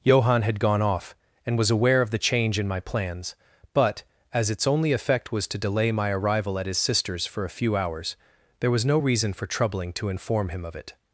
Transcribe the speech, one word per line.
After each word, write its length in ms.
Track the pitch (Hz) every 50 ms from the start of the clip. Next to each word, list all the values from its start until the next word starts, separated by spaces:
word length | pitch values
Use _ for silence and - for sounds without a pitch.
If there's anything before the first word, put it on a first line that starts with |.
| _
Johann 380 | 131 127 135 113 127 123 120
had 180 | 104 113 110 104
gone 220 | 120 107 104 104
off 340 | 107 104 95 87 - - - _ _ _ _ _ _
and 120 | 120 120
was 140 | 113 113 98
aware 300 | 117 107 117 127 131 131
of 100 | 123 107
the 60 | 110
change 420 | 107 - - 127 120 113 110 101 104
in 80 | 101
my 120 | 98 95 92
plans; 560 | - - - - 98 90 87 90 90 - - _ _ _ _ _ - _ _
but, 300 | 143 127 107 - - - _ _ _ _ _ -
as 160 | 120 113 101
its 160 | 110 - -
only 260 | 135 143 160 160 156
effect 400 | 135 117 - - 135 120 - -
was 160 | 117 107 98
to 100 | - -
delay 340 | 101 110 101 98 110 110 117
my 180 | 110 107 104 104
arrival 480 | 101 95 98 104 107 107 98 101 95
at 80 | 95 92
his 120 | 95 92
sister's 480 | - - - 117 - - - 90 85 -
for 200 | - - 110 98
a 40 | 85
few 260 | - - 120 113 104
hours, 400 | 98 92 87 80 80 95 - - _ _ _ _ _ _ _ _ _
there 120 | - 123
was 140 | 120 117 110
no 120 | 135 147
reason 380 | 156 143 135 123 107 117 104 95
for 120 | - 104
troubling 460 | 95 - - 120 107 107 95 87 90 87
to 160 | - 107 101
inform 400 | 95 92 - - 117 107 101 87
him 140 | 82 90 85
of 120 | 82 78
it. 180 | 78 - - - _ _ _